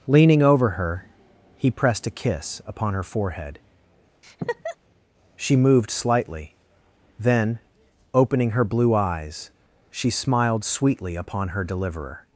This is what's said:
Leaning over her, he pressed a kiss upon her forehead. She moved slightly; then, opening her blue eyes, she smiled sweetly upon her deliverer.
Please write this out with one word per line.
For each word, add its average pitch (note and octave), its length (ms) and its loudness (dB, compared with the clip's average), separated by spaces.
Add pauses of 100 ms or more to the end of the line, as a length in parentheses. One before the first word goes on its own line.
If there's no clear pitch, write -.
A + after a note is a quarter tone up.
Leaning D3+ 340 6
over C#3 300 6
her, F2 360 -6 (500)
he C3+ 120 2
pressed A#2+ 380 0
a A2 40 -4
kiss - 540 -6
upon G#2 300 -4
her F#2+ 80 -2
forehead. F2 560 -6 (1800)
She - 200 -2
moved C3 340 4
slightly; G2 640 -4 (640)
then, A2+ 400 0 (560)
opening B2+ 380 2
her A#2+ 120 0
blue A2+ 300 2
eyes, E2+ 560 -4 (400)
she - 200 -4
smiled A#2 540 0
sweetly F#2 520 -2
upon F#2+ 320 -6
her F2+ 160 -4
deliverer. E2 600 -6 (100)